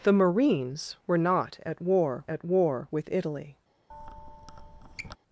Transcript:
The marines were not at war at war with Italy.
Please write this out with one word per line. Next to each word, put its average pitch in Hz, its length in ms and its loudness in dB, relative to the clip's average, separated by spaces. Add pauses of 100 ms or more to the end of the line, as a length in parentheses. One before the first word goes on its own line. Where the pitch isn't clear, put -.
The 202 100 6
marines 180 800 2 (100)
were 175 140 2
not 170 440 0
at 160 160 -8
war 170 460 2
at 160 160 -6
war 170 480 2
with 151 220 -4
Italy. 147 460 -4 (1700)